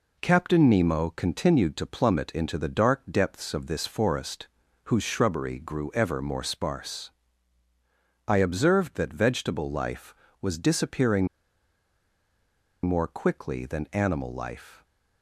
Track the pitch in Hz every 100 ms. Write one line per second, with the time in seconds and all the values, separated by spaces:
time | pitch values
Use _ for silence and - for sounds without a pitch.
0 | _ _ - 180 - 170 143 98 85 80
1 | 82 - 90 78 180 156 85 - 78 -
2 | 120 85 65 80 80 82 76 69 113 135
3 | - 98 95 - - 78 69 78 - -
4 | 107 71 67 - - _ _ _ - 113
5 | - - 117 78 65 65 80 76 73 117
6 | 101 69 71 65 - - 82 67 - -
7 | - _ _ _ _ _ _ _ _ _
8 | _ _ - 101 92 90 156 196 170 -
9 | 73 71 113 123 - 85 71 73 62 62
10 | - _ _ _ 98 82 147 160 156 -
11 | 123 101 92 _ _ _ _ _ _ _
12 | _ _ _ _ _ _ _ _ 90 87
13 | 82 - 185 - - 64 64 78 76 104
14 | 101 78 64 62 60 58 - - _ _
15 | _ _